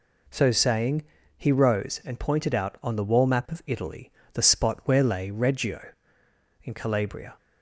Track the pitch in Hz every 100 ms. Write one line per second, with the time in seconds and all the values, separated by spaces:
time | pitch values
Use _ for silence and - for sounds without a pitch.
0 | _ _ _ - 135 113 131 113 120 151
1 | - _ _ _ 147 135 131 107 - -
2 | 165 117 - 151 151 120 98 - 120 110
3 | 101 117 131 127 - 165 - 123 85 -
4 | - _ _ - - - 113 - - 135
5 | 131 92 95 104 123 131 107 78 - _
6 | _ _ _ _ _ _ - - 113 107
7 | 104 - - - _ _